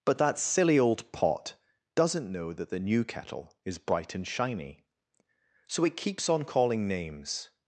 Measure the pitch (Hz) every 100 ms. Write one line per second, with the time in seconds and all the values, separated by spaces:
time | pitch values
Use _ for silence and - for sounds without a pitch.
0 | - 135 147 - - - 170 147 120 113
1 | - - 85 - - - _ _ _ -
2 | 165 175 104 92 82 85 85 92 95 113
3 | 117 - - 69 - _ 95 85 - 85
4 | 82 95 90 - 123 110 69 73 _ _
5 | _ _ _ _ _ _ _ - 165 170
6 | 202 190 - 160 147 131 123 113 101 92
7 | 82 73 71 - - _